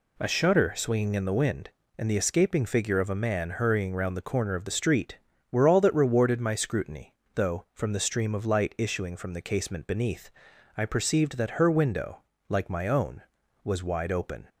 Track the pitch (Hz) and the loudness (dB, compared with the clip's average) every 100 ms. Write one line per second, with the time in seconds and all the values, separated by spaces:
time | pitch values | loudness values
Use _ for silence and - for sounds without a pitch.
0 | _ _ 107 - 165 190 95 - - 110 | _ _ -2 2 4 4 4 -2 -2 0
1 | 104 101 95 101 143 71 - _ _ - | 0 0 0 2 0 -2 -10 _ _ -6
2 | 110 104 - 170 190 160 117 120 107 95 | -2 0 2 2 2 2 0 0 2 0
3 | 98 98 117 95 82 - 117 107 95 92 | 0 -2 -2 -2 -4 -2 0 2 0 -2
4 | 92 90 - 131 104 92 98 - 160 139 | -2 -4 -4 -2 -2 -4 -4 -2 2 2
5 | - - _ _ _ 123 143 190 196 151 | 0 -16 _ _ _ 4 6 6 4 2
6 | 135 120 123 120 113 110 - 110 - 76 | 2 4 4 0 -2 -4 -2 -2 -4 -10
7 | - _ _ - 95 87 - - 110 104 | -16 _ _ -2 -2 -2 -10 -6 -4 -2
8 | - 120 110 104 110 107 101 - 110 - | -2 -2 -2 -2 2 2 2 -2 -4 -2
9 | 90 90 92 85 - 101 - 92 - 101 | -6 -8 -8 -10 -2 -2 -2 -8 -4 -2
10 | 120 87 - _ - - _ - 107 120 | -2 -4 -12 _ -20 -20 _ -6 -2 0
11 | - 156 147 123 113 - 170 160 143 90 | 2 2 2 0 -4 2 4 4 2 0
12 | - - _ _ _ 98 - 85 95 135 | -6 -12 _ _ _ -2 -2 -4 0 0
13 | 76 - - _ _ _ - 90 87 85 | -2 -8 -20 _ _ _ -4 -4 -2 -4
14 | 85 90 - 64 - _ | -2 -2 -4 -10 -12 _